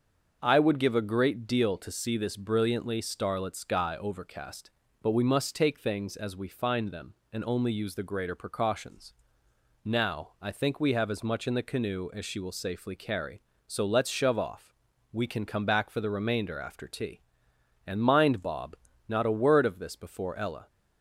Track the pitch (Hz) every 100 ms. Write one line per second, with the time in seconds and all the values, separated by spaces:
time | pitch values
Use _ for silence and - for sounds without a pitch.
0 | _ _ _ _ 123 139 156 143 131 117
1 | 104 113 131 117 110 123 113 90 - -
2 | 120 117 104 - 98 110 113 117 120 113
3 | - - 101 95 95 - - 92 87 82
4 | 104 92 - - 69 - - _ _ _
5 | 113 113 123 135 - - 156 - 117 101
6 | 101 - 104 95 95 - 123 120 107 85
7 | 76 - _ 113 107 123 120 107 104 101
8 | 92 98 90 87 - - 113 104 - 50
9 | - _ _ _ _ _ _ _ 104 117
10 | 107 78 - _ 101 - 143 135 147 117
11 | 107 104 113 113 - 123 - 131 110 95
12 | 90 104 95 101 92 - 98 87 - 92
13 | - 101 71 - _ _ _ - 101 113
14 | 135 - 131 110 78 55 _ _ _ _
15 | _ 110 120 113 101 104 104 107 - 117
16 | 104 101 107 117 95 76 65 - 64 -
17 | 104 - _ _ _ _ _ _ - 101
18 | 120 143 151 113 90 73 64 - _ _
19 | - 110 113 110 131 151 120 90 82 -
20 | 90 - 92 - 104 69 - _ _ _